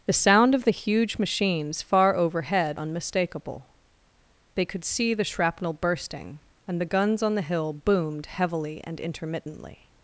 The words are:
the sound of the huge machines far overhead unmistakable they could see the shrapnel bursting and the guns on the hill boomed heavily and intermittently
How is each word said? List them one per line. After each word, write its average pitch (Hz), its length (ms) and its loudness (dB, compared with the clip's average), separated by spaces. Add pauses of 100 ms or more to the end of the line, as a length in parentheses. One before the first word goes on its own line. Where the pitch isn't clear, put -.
the 202 60 2
sound 220 420 6
of 254 100 -2
the 226 60 6
huge 214 480 0
machines 170 640 -2
far 190 340 4
overhead 165 640 0
unmistakable 165 920 -4 (880)
they 185 100 0
could 180 180 -8
see 233 300 0
the 208 100 0
shrapnel 170 500 -2
bursting 151 680 -4 (280)
and 175 140 -2
the 175 40 0
guns 202 380 2
on 214 140 0
the 208 60 0
hill 156 320 -2
boomed 151 540 0
heavily 165 580 -4
and 165 140 -8
intermittently - 880 -8 (160)